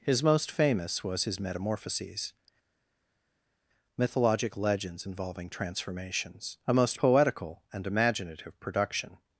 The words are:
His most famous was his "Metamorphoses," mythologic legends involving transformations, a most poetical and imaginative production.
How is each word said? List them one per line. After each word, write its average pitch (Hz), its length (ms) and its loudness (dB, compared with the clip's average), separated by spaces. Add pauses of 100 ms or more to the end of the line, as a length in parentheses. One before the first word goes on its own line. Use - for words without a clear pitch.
His 131 200 2
most 156 260 4
famous 120 540 2
was 92 220 -2
his 92 140 -4
"Metamorphoses," 98 920 -6 (1600)
mythologic 117 580 2
legends 98 520 -2
involving 92 440 -6
transformations, 92 1080 -6 (100)
a 120 60 2
most 127 260 2
poetical 127 680 2 (100)
and 98 140 -6
imaginative 98 760 -2
production. - 580 -2 (220)